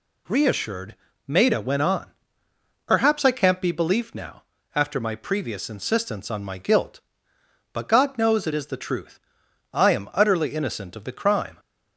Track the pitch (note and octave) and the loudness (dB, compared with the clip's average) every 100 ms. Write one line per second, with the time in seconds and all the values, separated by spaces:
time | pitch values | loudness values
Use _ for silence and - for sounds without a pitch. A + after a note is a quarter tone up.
0 | _ _ - B3 D4 - - F#2 F#2+ - | _ _ -4 2 2 0 -6 -8 -10 -16
1 | _ _ - D#3 B3+ A2+ A2 C#3 D#3 F#3+ | _ _ -2 2 2 2 -2 0 0 0
2 | - _ _ _ _ _ _ _ - F#3 | -6 _ _ _ _ _ _ _ 0 2
3 | B3+ G3+ C4 B3+ F#3 F#3 F3+ E3 E3 A3 | 4 4 2 4 2 4 -2 0 2 0
4 | A3+ G#2 F2 - _ _ _ D3 C#3+ C3+ | -2 -10 -12 -14 _ _ _ -2 0 0
5 | A2+ A2 - G3+ C3+ G2+ - G#2 - A3+ | -2 -4 -4 -4 -2 -6 -8 -8 -2 -2
6 | - G#2 - G#2 G2 F#2+ C#3+ G#3 D#2+ - | 0 -6 -4 -6 -4 -6 2 2 2 -14
7 | _ _ _ _ _ _ _ A#2 A#2 A#3 | _ _ _ _ _ _ _ -8 2 2
8 | C#4 B3+ A3+ A3 F3 D3+ C#3 C3 - A2+ | 4 0 0 0 -2 -6 -6 -10 -6 -6
9 | - - _ _ _ _ _ C#3 G3 C3 | -8 -20 _ _ _ _ _ 0 2 2
10 | G2 D#3 G#3+ F3 D3 D3 C3+ - F#2+ G#2 | -4 0 2 2 0 -2 -4 -4 -10 -10
11 | A2+ - G3+ G3+ - - _ _ _ | -12 -4 -2 -2 -4 -14 _ _ _